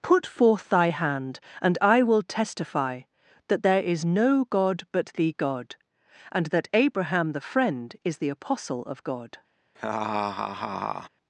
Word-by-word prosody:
Put 365 Hz, +1 st, +4 dB
forth 225 Hz, -5 st, +3 dB
thy 175 Hz, -3 st, +5 dB
hand 140 Hz, -6 st, -2 dB, 0.2 s
and 180 Hz, -1 st, +2 dB
I 225 Hz, +5 st, +7 dB
will 225 Hz, -3 st, +4 dB
testify 150 Hz, -13 st, -3 dB, 0.5 s
that -, -, 0 dB
there 195 Hz, -1 st, +4 dB
is 170 Hz, -2 st, -2 dB
no 250 Hz, +10 st, +4 dB
god 190 Hz, -5 st, 0 dB
but 180 Hz, -3 st, -2 dB
the 160 Hz, -2 st, 0 dB
God 135 Hz, -5 st, -4 dB, 0.6 s
and 175 Hz, -3 st, -1 dB
that 165 Hz, 0 st, 0 dB
Abraham 185 Hz, -, +2 dB
the 145 Hz, -2 st, -6 dB
Friend 140 Hz, -, -1 dB
is 170 Hz, -4 st, -3 dB
the 150 Hz, -3 st, -2 dB
Apostle 140 Hz, -, -5 dB
of 140 Hz, -, -10 dB
God." 120 Hz, -3 st, -8 dB
175 Hz, 140 wpm, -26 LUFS, 145-215 Hz, 0.6 s, I